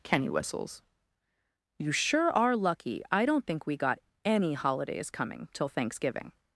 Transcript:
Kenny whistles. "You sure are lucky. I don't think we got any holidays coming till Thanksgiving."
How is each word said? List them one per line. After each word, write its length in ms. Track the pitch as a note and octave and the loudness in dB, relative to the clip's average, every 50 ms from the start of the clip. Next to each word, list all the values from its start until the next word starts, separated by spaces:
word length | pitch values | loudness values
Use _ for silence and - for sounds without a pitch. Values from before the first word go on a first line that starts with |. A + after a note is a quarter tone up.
| _ | _
Kenny 260 | - F3+ C#3 C3+ C#3 | 0 0 0 0 0
whistles. 520 | D2+ C#2+ C2+ - - - - - - - _ _ _ _ _ _ _ _ _ _ _ _ _ _ _ _ _ _ _ | -2 -2 -4 -4 -6 -6 -8 -8 -12 -16 _ _ _ _ _ _ _ _ _ _ _ _ _ _ _ _ _ _ _
"You 140 | _ D3+ D3+ | _ -4 -2
sure 400 | D3 - - - - D#4 E4 E4+ | 0 0 0 2 2 4 4 4
are 240 | - A3 A#3 B3 B3 | 4 4 4 4 2
lucky. 460 | A3+ G3 F3 E3+ _ - - G#2 - - - | 2 2 0 0 _ -4 -6 -6 -6 -2 0
I 140 | - G3 A#3 | 2 2 4
don't 200 | C#4 D#4 C#4+ - | 4 2 0 0
think 200 | - E3 D3+ - | -2 -6 -4 -2
we 120 | D3+ D3 | -4 -2
got 220 | C#3+ C#3+ C3 A#2+ - _ _ _ _ _ | 0 0 0 0 -2 _ _ _ _ _
any 300 | G#3 A3 G#3+ F#3 D#3+ D3 | 2 2 4 4 2 0
holidays 560 | C3 - C#3 C3+ C#3 C#3+ - - - - - | 0 0 0 0 0 -2 -4 -4 -6 -6 -8
coming 380 | - - B2+ A2+ - A#2+ A#2 - - | -4 -6 -6 -6 -6 -10 -12 -14 -4
till 160 | - D3 C#3 | -4 -4 -2
Thanksgiving." 600 | - C#3+ B2 A#2+ - - - C3+ - - - - _ _ _ _ _ | -2 -2 -4 -4 -4 -2 -4 -4 -4 -4 -12 -12 _ _ _ _ _